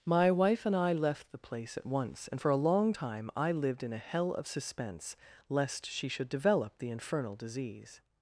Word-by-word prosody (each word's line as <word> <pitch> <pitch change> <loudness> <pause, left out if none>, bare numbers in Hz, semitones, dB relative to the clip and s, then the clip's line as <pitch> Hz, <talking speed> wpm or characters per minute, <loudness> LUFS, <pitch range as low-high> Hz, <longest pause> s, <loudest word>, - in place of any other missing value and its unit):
"My 175 +2 +7
wife 195 +5 +4
and 210 -3 +3
I 175 -1 +4
left 150 -3 -1
the - - -12
place 115 -2 -9
at - - -7
once, 130 -3 -3
and 135 - -7
for 150 - +2
a 140 0 +4
long 200 +7 +5
time 110 - -6
I 155 +4 +2
lived 140 -5 -1
in 120 -2 -5
a 110 0 -7
hell 175 +1 0
of - - -5
suspense 115 - -6 0.3
lest 140 -1 0
she 140 - -3
should 130 0 -4
develop 140 - +3
the 120 -2 -6
infernal 115 -2 -4
disease. 115 -1 -9
140 Hz, 205 wpm, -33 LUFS, 120-170 Hz, 0.3 s, My